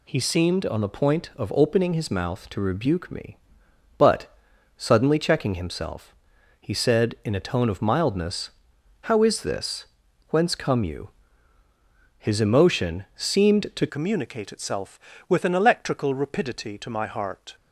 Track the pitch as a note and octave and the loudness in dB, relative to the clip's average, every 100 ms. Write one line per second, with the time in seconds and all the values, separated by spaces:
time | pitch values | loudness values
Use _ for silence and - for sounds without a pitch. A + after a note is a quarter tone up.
0 | - C3+ - E3 E3+ F#3 - A2 G#2 - | -4 -4 0 2 2 2 -2 -2 -4 0
1 | C#3+ D#3 - - G#2+ - D3+ G3 F3+ D#3+ | 0 0 -4 -8 -4 2 4 4 0 -2
2 | D#3 F#2+ F2 F#2 - - G2 F#2 B2+ F3 | -2 -2 -2 -6 -8 -4 -4 -2 0 -2
3 | - - - - _ _ _ _ _ _ | -4 -12 -14 -20 _ _ _ _ _ _
4 | C#3 - - _ _ _ _ _ - A2+ | 6 6 -4 _ _ _ _ _ 2 4
5 | C3+ D3+ - D#3+ G#2+ F2 F2 - D#2 D2+ | 6 2 2 0 0 -4 -6 -8 -10 -10
6 | - _ _ _ _ _ - G2+ - A2+ | -18 _ _ _ _ _ -8 -2 2 2
7 | A#2 - B2 G2 - B2+ A#2+ F#2 G#2+ C#3 | 2 -2 -4 -4 -2 0 0 0 0 2
8 | D#3 G2 E2 - - _ _ _ _ _ | 0 -2 -6 -8 -12 _ _ _ _ _
9 | - A3 A3 G#3+ - - - - - _ | 0 4 4 2 -4 -4 -6 -10 -14 _
10 | _ _ _ D#3 E3+ - - B2+ F2+ B1+ | _ _ _ 0 0 -2 0 0 0 -6
11 | D2 _ _ _ _ _ _ _ _ _ | -14 _ _ _ _ _ _ _ _ _
12 | _ _ - G#2+ G#2+ B2 F3 - F2 E2+ | _ _ -4 0 2 6 4 4 -4 -6
13 | - - - G3 G#3 G#3 - - D3 - | -12 -10 -2 2 4 4 0 -4 -4 -4
14 | E3+ G#3+ A#2 A2+ G2 - - G#2 F#2+ - | -4 -4 -6 -10 -12 -12 -8 -6 -8 -16
15 | - - _ F3 F#3+ F3+ A3 G#3+ - - | -20 -20 _ 0 2 4 4 2 -4 -4
16 | C#3+ C3+ C#3 - C#3+ - A2 G#2 - A2 | -4 -2 -4 -4 -6 -8 -12 -12 -8 -6
17 | G2+ A2+ G2+ - - - _ | -6 -6 -6 -8 -18 -20 _